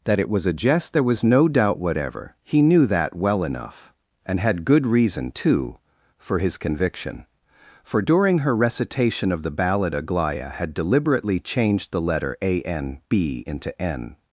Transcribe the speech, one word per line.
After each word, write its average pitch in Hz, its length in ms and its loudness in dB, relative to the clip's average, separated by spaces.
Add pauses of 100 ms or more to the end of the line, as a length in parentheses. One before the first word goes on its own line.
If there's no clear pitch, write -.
That 104 140 2
it 90 100 0
was 95 160 0
a 90 80 2
jest 131 400 0
there 147 100 2
was 120 200 0
no 127 240 6
doubt 117 320 2
whatever; 73 640 -4
he 151 180 2
knew 156 260 6
that 87 280 0
well 98 280 0
enough, 64 500 -8 (320)
and 95 140 -2
had 92 260 0
good 143 220 4
reason, 110 440 0
too, 69 460 -2 (400)
for - 220 -4
his 90 180 -2
conviction; - 680 -4 (580)
for - 180 0
during 175 400 4
her 139 160 0
recitation 117 760 0
of 82 120 -2
the 78 80 -2
ballad 92 420 0
Aglaya 73 580 -2
had 78 220 -6
deliberately 104 680 0
changed 104 520 0
the 87 100 -2
letter 80 400 -2
A. 92 200 0
N. 69 380 -6 (100)
B. 78 380 0
into 73 340 -8
N. 67 340 -6 (180)